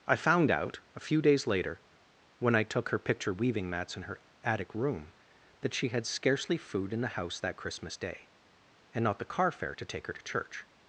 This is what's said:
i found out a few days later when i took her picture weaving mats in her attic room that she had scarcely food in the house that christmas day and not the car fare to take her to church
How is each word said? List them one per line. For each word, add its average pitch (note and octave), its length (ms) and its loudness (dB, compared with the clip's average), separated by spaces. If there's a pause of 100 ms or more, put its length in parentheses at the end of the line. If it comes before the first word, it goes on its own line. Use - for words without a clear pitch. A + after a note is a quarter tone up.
i C3 80 6
found D#3+ 360 4
out E2+ 280 0 (160)
a - 40 -10
few D#3 220 0
days D3 260 6
later G2 340 0 (580)
when A#2+ 160 6
i A2 80 4
took - 260 -2
her A2 100 2
picture - 340 0
weaving G#2 360 0
mats F2+ 260 -4
in F#2+ 80 -8
her F#2 180 -10 (220)
attic A2 320 -2
room G#2+ 380 -2 (500)
that C3+ 120 -2
she - 160 -2
had A#2 160 -2
scarcely - 520 0
food G2 360 -4
in A2+ 80 -2
the B2 60 -2
house F2 320 -4
that F#2 180 -4
christmas - 400 -8
day - 320 -10 (640)
and A2+ 100 0
not G#2+ 160 2
the - 60 -6
car F3+ 260 0
fare - 240 -6
to - 100 -10
take - 220 -8
her - 60 -6
to - 100 -12
church - 420 -6 (240)